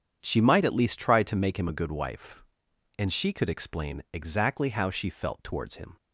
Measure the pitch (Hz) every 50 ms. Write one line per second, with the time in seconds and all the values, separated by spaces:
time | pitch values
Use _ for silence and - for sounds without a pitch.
0 | _ _ _ _ - - - - 110 123 151 202 185 131 - 127 120 113 - -
1 | - - 117 113 101 - 110 95 98 98 95 - 87 85 80 - 85 76 76 73
2 | 71 65 58 - - - - - - _ _ _ _ _ _ _ _ _ _ -
3 | 104 95 - - - 98 101 - - 85 80 - - - - 82 78 73 69 71
4 | - _ - 85 78 80 78 104 107 127 - - 147 135 101 117 98 95 92 -
5 | - 95 - - - 73 - _ _ - - 73 58 53 - - - - 90 _
6 | _ _